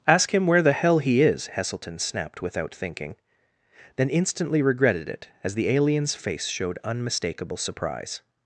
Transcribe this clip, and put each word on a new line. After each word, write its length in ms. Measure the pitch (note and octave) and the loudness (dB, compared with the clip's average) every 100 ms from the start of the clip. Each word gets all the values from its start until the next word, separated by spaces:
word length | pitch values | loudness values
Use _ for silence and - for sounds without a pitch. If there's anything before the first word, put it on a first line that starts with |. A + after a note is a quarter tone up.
| - | 6
"Ask 260 | F3 - | 4 4
him 140 | G3 F#3 | 2 4
where 140 | E3+ | 6
the 120 | D#3 | 4
hell 240 | C#3 E3+ E3 | 4 4 4
he 240 | C3+ A#2+ | 4 4
is," 280 | D3 D2 - | 4 2 -6
Heselton 500 | - F#2 F#2 - E2 | -6 -6 -6 -10 -8
snapped 420 | - G#2 D#2 - | -6 -6 -8 -8
without 320 | F2+ F2+ D#2+ | -6 -4 -6
thinking, 420 | - F#2 D#2 D2 - _ _ _ _ _ _ - - | -6 -8 -8 -10 -12 _ _ _ _ _ _ -12 -2
then 120 | C3 | 0
instantly 520 | D#3 F#3 - D#3+ D3+ | 2 0 -2 0 2
regretted 460 | C3+ B2+ C3+ F2 D2 | 4 4 4 2 -6
it 200 | - - _ | -10 -14 _
as 100 | F#2+ | -6
the 160 | G#2+ F#2+ | -2 2
alien's 460 | C3+ D3 D3 D3 | 2 2 2 -2
face 320 | - G#2 D#2 - | -4 -6 -6 -6
showed 320 | - F#2 F2 | -4 -6 -4
unmistakable 760 | G#2+ A#2+ A#2+ - F2 D#2+ E2+ F2+ | -6 -4 -4 -4 -4 -6 -8 -6
surprise. 640 | - - E2 B1 - - _ _ | -8 -4 -6 -6 -10 -14 _ _